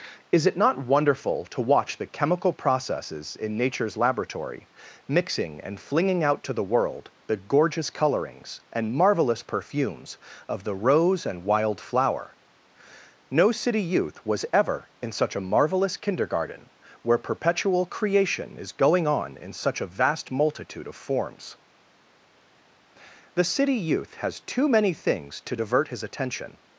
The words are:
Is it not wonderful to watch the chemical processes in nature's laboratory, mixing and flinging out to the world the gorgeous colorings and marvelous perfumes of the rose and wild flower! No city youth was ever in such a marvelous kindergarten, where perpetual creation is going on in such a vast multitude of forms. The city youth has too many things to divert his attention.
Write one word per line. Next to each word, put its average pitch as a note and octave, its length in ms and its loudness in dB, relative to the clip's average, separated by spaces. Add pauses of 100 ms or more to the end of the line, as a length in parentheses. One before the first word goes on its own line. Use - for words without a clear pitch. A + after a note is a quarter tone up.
(300)
Is E3 160 4
it E3+ 100 2
not F3+ 300 2
wonderful C3 580 2
to - 160 -6
watch A#2+ 360 2
the G2+ 100 -6
chemical F3 460 0
processes D#2+ 840 -4
in G#2+ 200 -4
nature's A#2+ 400 -2
laboratory, F#2+ 720 -2 (400)
mixing A#2 540 -2
and G2+ 180 -8
flinging F3+ 460 0
out C#3+ 220 0
to C3+ 80 -4
the A2 100 -2
world F#2 480 0 (160)
the A2 80 0
gorgeous D3 540 2
colorings F2 720 -2 (100)
and A2+ 220 -2
marvelous D#3+ 500 2
perfumes G2 760 -4 (300)
of G#2 160 -6
the G#2 100 -4
rose D#3 520 2
and F2+ 180 -6
wild G#2+ 380 2
flower! A#2+ 560 -2 (920)
No F3 220 6
city A3 300 0
youth E3 440 -2
was G#2+ 280 0
ever C3 360 0 (120)
in A2+ 100 -6
such - 240 -2
a G2+ 60 -2
marvelous D#3 560 2
kindergarten, G2 720 -2 (320)
where A#2 180 4
perpetual F3+ 680 0
creation G3 720 0
is F#2+ 140 -10
going E3 340 4
on G2 320 0
in F#2 140 -12
such - 300 -4
a F#2 120 -6
vast C3 380 0
multitude C3 560 -2
of D2 80 -12
forms. G2 600 -4 (1800)
The F3 100 2
city C4+ 320 2
youth D#3 380 -2
has - 260 -6
too C#4+ 300 0
many G#3+ 240 4
things G#2+ 480 -4
to - 140 -6
divert A2+ 340 0
his A2 160 -8
attention. - 560 -8 (200)